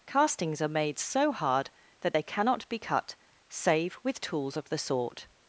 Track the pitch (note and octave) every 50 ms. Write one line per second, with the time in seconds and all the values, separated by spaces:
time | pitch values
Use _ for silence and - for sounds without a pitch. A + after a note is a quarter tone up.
0 | _ - - C#4 D4+ D4+ - - F3+ D#3+ D#3 C#3+ D#3 D3+ D#3 D#3 D3+ D3+ C#3+ -
1 | - - - C4 C#4+ D4+ A#3+ G3 D#3+ C#3 B2+ C3+ C3 - _ _ _ _ _ _
2 | - F3 - D#3 D3+ - - G#3 G#3 B3 B3 A#3 - _ A#3 A3 - - D#3 A#2+
3 | - - - _ _ _ _ _ _ _ - - - F3+ D#3 D#3+ E3 F3+ - -
4 | - B3+ C#4 - - - - D3+ C#3 C3+ - D#3 - - D#3+ D3+ - - C3+ B2+
5 | B2 - - - - - _ _ _